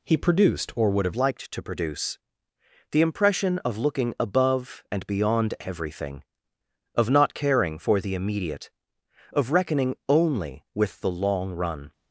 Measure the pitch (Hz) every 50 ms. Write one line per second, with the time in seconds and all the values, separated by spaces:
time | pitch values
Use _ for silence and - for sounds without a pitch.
0 | _ - 165 143 - - 170 175 208 156 90 76 - - - 117 113 104 98 101
1 | 95 90 85 117 131 139 127 - - - - - - - 90 - 85 78 73 -
2 | - - - _ _ _ _ _ _ _ _ _ _ _ _ _ _ _ - 151
3 | 165 160 - - 208 202 190 - - 185 180 180 - 123 104 107 120 147 - -
4 | 120 120 - - 120 104 98 131 131 131 131 131 123 - - - _ _ - 98
5 | - - 101 95 104 104 113 113 110 107 - - - - 90 82 82 76 - -
6 | 78 69 69 69 - _ _ _ _ _ _ _ _ _ _ _ _ _ _ 120
7 | 113 107 135 147 143 - - - 143 143 139 127 98 80 78 78 - 117 107 98
8 | 92 101 95 90 95 104 104 101 92 80 71 71 - - _ _ _ _ _ _
9 | _ _ _ _ - - - 147 127 117 147 180 185 - 156 143 131 127 - _
10 | _ - 143 160 175 165 143 104 82 71 65 - _ _ _ 101 107 98 - _
11 | - 95 90 87 95 101 101 92 95 95 90 85 90 85 80 73 71 76 _ _
12 | _ _